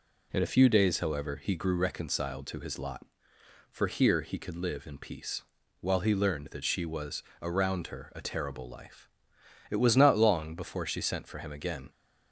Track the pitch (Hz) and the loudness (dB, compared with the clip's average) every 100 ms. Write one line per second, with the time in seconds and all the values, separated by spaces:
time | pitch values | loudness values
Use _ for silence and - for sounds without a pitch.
0 | _ _ _ 92 90 - 131 107 98 - | _ _ _ -2 2 6 6 6 4 2
1 | 82 73 73 71 - 85 92 87 90 - | -2 -2 -4 -6 -4 -2 0 0 0 -2
2 | 78 - 69 67 71 76 76 - 69 65 | -6 -4 -4 -6 -8 -8 -8 -6 -6 -8
3 | - _ _ _ - - _ - 95 - | -14 _ _ _ -20 -20 _ -4 -4 4
4 | 127 85 76 92 - 82 90 71 78 71 | 4 4 0 -6 -6 -4 -4 -4 -8 -12
5 | - 71 - - _ _ _ _ 92 92 | -10 -10 -8 -10 _ _ _ _ 0 2
6 | 101 101 101 76 71 69 - - 85 78 | 2 2 2 0 -6 -6 -4 -4 -4 -4
7 | 73 - - - 85 90 95 92 82 67 | -6 -10 -14 -8 -2 0 2 0 -4 -10
8 | - - 76 82 71 67 62 60 - - | -10 -10 -6 -4 -4 -6 -10 -12 -16 -20
9 | - _ _ _ - - - 107 123 113 | -20 _ _ _ -20 -20 -6 2 4 8
10 | 143 107 110 85 78 82 98 92 82 90 | 8 8 6 6 -2 -8 -6 -6 -4 -4
11 | - 85 - 76 78 73 87 76 67 _ | -4 -6 -8 -10 -8 -6 -6 -6 -10 _
12 | _ _ _ | _ _ _